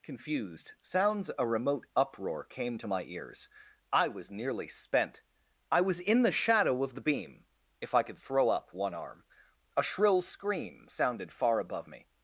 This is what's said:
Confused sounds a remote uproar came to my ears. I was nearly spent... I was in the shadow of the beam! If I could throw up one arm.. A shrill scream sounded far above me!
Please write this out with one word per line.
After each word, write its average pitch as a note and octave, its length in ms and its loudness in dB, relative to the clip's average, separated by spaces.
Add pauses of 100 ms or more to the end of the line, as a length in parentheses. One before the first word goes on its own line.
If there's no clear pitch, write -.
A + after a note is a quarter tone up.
Confused A#2+ 760 -6
sounds G3+ 560 0
a B2+ 100 0
remote A#2+ 380 0 (100)
uproar F#2 480 0
came A#2+ 360 -6
to A#2 80 -8
my F#2+ 160 0
ears. D2 460 -10 (440)
I E3 140 4
was G2+ 240 -8
nearly G#2 360 -4
spent... - 540 0 (500)
I E3+ 100 6
was F#3 180 2
in G#3+ 240 4
the G#3+ 80 4
shadow D#3+ 520 2
of C3 120 -4
the A2+ 60 -8
beam! F#2 440 -4 (360)
If - 120 -4
I B2 80 6
could G#2+ 160 -6
throw C3+ 320 2
up - 240 -2
one F#2 220 -2
arm.. D#2 300 -10 (520)
A C#3 60 2
shrill F#3+ 380 2
scream E3+ 680 -2
sounded A#2+ 420 -2
far A#2 280 2
above F2+ 280 -4
me! C#2+ 220 -18 (160)